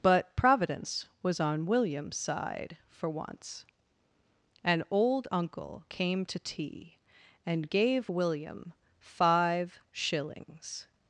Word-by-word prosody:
But 185 -1 +5
Providence 265 +2 +3
was 180 -2 0
on 155 0 0
William's 200 -9 0
side - - -4
for 165 - -5
once. 155 0 -9 1.0
An 170 -2 +4
old 245 +6 +3
uncle 170 -4 -4
came 185 0 -1
to 180 - -6
tea 160 +1 -9 0.5
and 160 -2 -2
gave 230 +3 +3
William 170 -2 -3 0.3
five 175 0 +3
shillings. 155 0 -5
175 Hz, 105 wpm, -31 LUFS, 160-190 Hz, 1.0 s, But